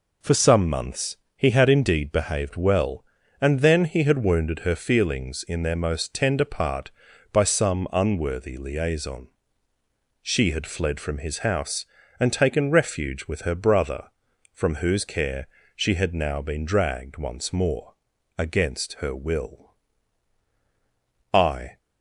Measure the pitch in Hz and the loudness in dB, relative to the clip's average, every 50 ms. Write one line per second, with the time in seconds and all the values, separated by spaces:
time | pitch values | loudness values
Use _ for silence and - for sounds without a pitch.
0 | _ _ _ _ _ - 143 - - - 123 98 90 82 73 65 62 65 - - | _ _ _ _ _ 0 2 4 6 6 6 6 4 2 0 -2 -4 -6 -8 -8
1 | - - - _ _ _ _ _ - 135 110 135 131 127 139 143 131 95 85 76 | -10 -10 -10 _ _ _ _ _ 2 4 6 6 6 6 6 4 4 2 2 0
2 | 73 73 - 85 73 - 82 71 71 69 - 87 87 98 98 92 69 67 69 - | 0 0 -2 -2 -2 -2 -4 -4 -4 -6 -6 0 2 2 2 2 0 0 -4 -10
3 | _ _ _ _ _ _ _ _ - 147 143 131 131 160 160 175 180 160 - 170 | _ _ _ _ _ _ _ _ 2 2 2 4 6 4 6 4 2 0 0 0
4 | 147 143 147 135 110 95 87 82 80 80 82 - - 90 82 - - - 123 117 | 2 2 2 2 4 2 2 2 2 0 -4 -2 -2 -2 -2 -2 0 0 2 2
5 | 101 80 69 65 65 65 71 - - - 85 85 82 82 82 85 85 82 82 80 | 2 2 -2 -6 -6 -8 -10 -12 -8 -6 -4 -2 -2 -2 -2 -2 -2 -2 -2 -4
6 | - - - - 135 135 139 135 143 - - - 82 71 67 67 67 - _ _ | -6 -10 -4 -2 0 0 2 0 -2 -4 -2 -4 -4 -4 -4 -6 -10 -12 _ _
7 | _ - - - _ _ - 107 101 - - - 110 98 92 92 92 - - 92 | _ -20 -20 -20 _ _ 2 2 2 4 2 0 2 0 0 0 -2 -2 0 0
8 | 98 107 104 87 78 69 65 64 - - 64 65 67 67 71 76 82 85 82 76 | 2 2 0 0 -2 -4 -4 -6 -8 -10 -12 -10 -10 -6 -4 -2 -2 -2 -2 -4
9 | 71 69 67 62 64 _ _ _ _ _ _ _ _ _ _ _ _ _ _ _ | -6 -8 -10 -12 -14 _ _ _ _ _ _ _ _ _ _ _ _ _ _ _
10 | _ _ _ _ _ - - - 117 87 73 80 78 - - - 82 76 73 - | _ _ _ _ _ -4 0 2 2 2 0 -2 -8 -8 -6 -4 -2 -2 -2 -4
11 | - - 76 69 76 80 73 - - 113 95 76 - - - - - _ _ _ | -6 -6 -6 -6 -6 -8 -8 -4 -2 -2 -2 -2 -4 -6 -8 -10 -10 _ _ _
12 | _ _ _ _ 123 123 - - 143 135 - 151 143 139 151 165 - - - - | _ _ _ _ 0 0 4 2 2 2 4 0 0 4 4 2 2 2 -6 -6
13 | 76 67 67 67 - - 78 - - 90 85 87 101 110 107 95 82 71 67 - | -6 -6 -6 -8 -8 -10 -10 -6 -4 -4 -4 2 4 4 4 4 2 0 -4 -10
14 | - - _ _ _ _ _ _ _ _ _ - - 87 78 73 87 87 95 101 | -10 -16 _ _ _ _ _ _ _ _ _ -2 -2 -2 0 0 0 0 0 0
15 | - - - 87 76 67 65 67 67 _ _ _ _ _ _ - - 110 98 85 | -2 -6 -4 -4 -4 -4 -4 -8 -10 _ _ _ _ _ _ -4 -2 0 2 0
16 | 98 85 82 82 76 73 71 71 71 78 73 76 78 78 98 101 90 73 64 64 | 0 -2 0 -2 -2 -2 -2 -4 -4 -6 -4 -4 -4 0 2 2 2 0 -2 -6
17 | 64 67 - - 73 62 60 62 - - - 90 92 85 69 55 - - _ _ | -10 -14 -10 -8 -8 -8 -8 -8 -8 -6 -2 0 0 0 -2 -4 -8 -16 _ _
18 | _ _ _ _ _ _ _ - 82 82 - 95 87 71 64 - - - - - | _ _ _ _ _ _ _ -6 -6 -2 0 0 0 0 -2 -8 -10 -10 -10 -8
19 | - 71 65 67 69 78 82 76 - - - _ - _ _ _ _ _ _ _ | -6 -6 -6 -6 -4 -2 -2 -2 -4 -6 -14 _ -20 _ _ _ _ _ _ _
20 | _ _ _ _ _ _ _ _ _ _ _ _ _ _ _ _ _ _ _ _ | _ _ _ _ _ _ _ _ _ _ _ _ _ _ _ _ _ _ _ _
21 | _ _ _ _ _ _ - 98 87 78 69 64 64 65 - _ _ _ _ _ | _ _ _ _ _ _ 4 4 6 4 2 -4 -10 -14 -18 _ _ _ _ _